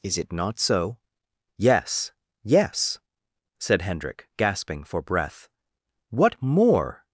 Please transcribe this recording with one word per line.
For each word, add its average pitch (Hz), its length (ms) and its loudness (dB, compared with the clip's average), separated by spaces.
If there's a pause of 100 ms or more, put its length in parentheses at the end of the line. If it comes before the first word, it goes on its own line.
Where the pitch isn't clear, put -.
Is 92 140 -4
it 82 140 -6
not 87 280 -4
so?"" 101 380 0 (600)
Yes, - 540 0 (300)
yes," - 560 0 (600)
said 92 240 0
Hendrik, 82 540 -8
gasping 95 480 -4
for 82 180 -6
breath." 82 460 -4 (640)
What - 320 0
more 135 640 2 (100)